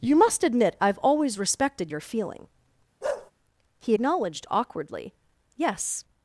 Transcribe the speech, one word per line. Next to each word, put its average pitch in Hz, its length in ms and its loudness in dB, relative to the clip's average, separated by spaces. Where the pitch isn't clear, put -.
You 262 120 4
must 440 280 4
admit 240 380 2
I've 202 160 2
always 277 400 0
respected 190 560 -4
your 151 80 -8
feeling.." - 480 -8
He 226 140 2
acknowledged 262 600 0
awkwardly: - 640 -6
"Yes." - 500 -6